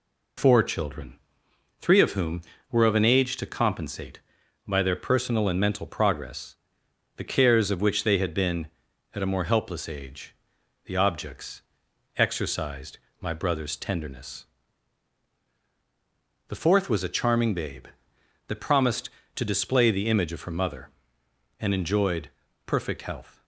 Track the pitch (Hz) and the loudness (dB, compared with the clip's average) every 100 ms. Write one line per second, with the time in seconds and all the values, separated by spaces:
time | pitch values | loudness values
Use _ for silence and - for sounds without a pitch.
0 | _ _ _ - 135 120 - - 76 65 | _ _ _ 2 6 6 4 -4 -6 -8
1 | 67 - _ _ _ _ _ _ - 196 | -12 -16 _ _ _ _ _ _ 4 6
2 | 151 101 82 87 - - _ 117 113 104 | 6 2 -2 -2 -8 -20 _ 2 4 4
3 | 110 131 123 - 104 - 117 90 76 - | 4 4 2 -4 -8 0 0 0 -8 -8
4 | 71 - _ _ _ _ - 95 92 90 | -12 -14 _ _ _ _ -2 0 2 0
5 | - 127 - 113 101 90 104 101 78 - | 0 0 2 0 2 2 0 -2 -8 0
6 | 107 76 65 - - - _ _ _ _ | 2 2 -6 -12 -16 -20 _ _ _ _
7 | _ - - - 131 117 98 92 104 95 | _ -14 -4 4 6 6 2 2 0 0
8 | 110 98 92 85 92 87 78 _ _ _ | 0 2 2 0 0 -2 -6 _ _ _
9 | _ 104 95 95 82 113 - 85 - 73 | _ -4 -2 -2 2 0 0 -8 -8 -10
10 | 67 67 - _ _ _ _ _ - 92 | -10 -14 -18 _ _ _ _ _ -4 2
11 | 98 85 76 69 - - _ _ _ _ | 2 0 -12 -12 -16 -16 _ _ _ _
12 | _ - 113 - 95 - 76 67 69 - | _ 0 0 0 -4 -4 -6 -8 -14 -18
13 | _ _ 87 80 90 80 76 - - 92 | _ _ -6 -2 -2 -2 -6 -8 -6 -4
14 | 76 64 - - - _ _ _ _ _ | -6 -12 -14 -16 -20 _ _ _ _ _
15 | _ _ _ _ _ _ _ _ _ _ | _ _ _ _ _ _ _ _ _ _
16 | _ _ _ _ _ 104 160 196 190 104 | _ _ _ _ _ -2 2 2 2 -2
17 | 90 - 120 120 117 85 76 69 - _ | -2 -2 0 2 2 -2 -6 -10 -18 _
18 | _ _ _ _ - 107 - 143 127 117 | _ _ _ _ -10 -10 0 2 2 0
19 | - _ _ - 110 98 - 131 120 98 | -8 _ _ -6 -2 -2 0 4 4 2
20 | 107 110 82 82 - 85 90 69 65 _ | 2 2 0 -4 -6 -2 -4 -4 -16 _
21 | _ _ _ _ _ _ 104 98 85 104 | _ _ _ _ _ _ -2 0 0 2
22 | 98 85 76 _ _ _ - 135 - 90 | 2 0 -6 _ _ _ -4 -4 -2 -8
23 | - 76 - _ | -8 -10 -14 _